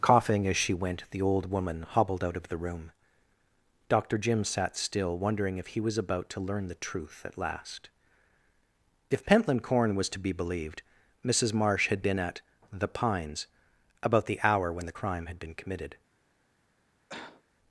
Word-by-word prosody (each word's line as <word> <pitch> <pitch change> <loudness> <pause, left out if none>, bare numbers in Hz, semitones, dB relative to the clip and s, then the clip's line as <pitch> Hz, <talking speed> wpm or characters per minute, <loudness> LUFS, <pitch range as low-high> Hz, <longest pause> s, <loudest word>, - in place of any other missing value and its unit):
Coughing 110 -4 +6
as 95 -2 +2
she 100 - +4
went 90 -1 -4
the 95 - -5
old 95 -1 +1
woman 85 -5 -2
hobbled 95 -4 +2
out 90 0 -2
of 90 -1 -8
the 85 - -4
room. 85 -1 -7 1.0
Doctor - - +3
Jim 110 0 +2
sat 95 -3 -1
still 95 -4 -1
wondering 100 0 -1
if 90 - -10
he - - -4
was 110 0 -1
about 90 -4 -2
to - - -7
learn 100 0 -4
the 85 - -9
truth - - -8
at - - -11
last. - - -6 1.2
If - - 0
Pentland 195 - +6
Corn 115 -4 +3
was 95 -1 +1
to 100 - -6
be 95 0 -2
believed, 85 -3 -5 0.4
Missus 120 -2 +4
Marsh 105 -3 +4
had 100 -2 -1
been 95 -1 +1
at 90 -2 -3 0.3
"The - - -2
Pines" 90 -11 -2 0.6
about - - +4
the - - -2
hour 100 -5 +4
when 85 0 -7
the 80 - -9
crime 90 -2 -4
had 85 +1 -12
been 80 0 -12
committed. 95 +2 -9
95 Hz, 170 wpm, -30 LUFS, 90-105 Hz, 1.2 s, Coughing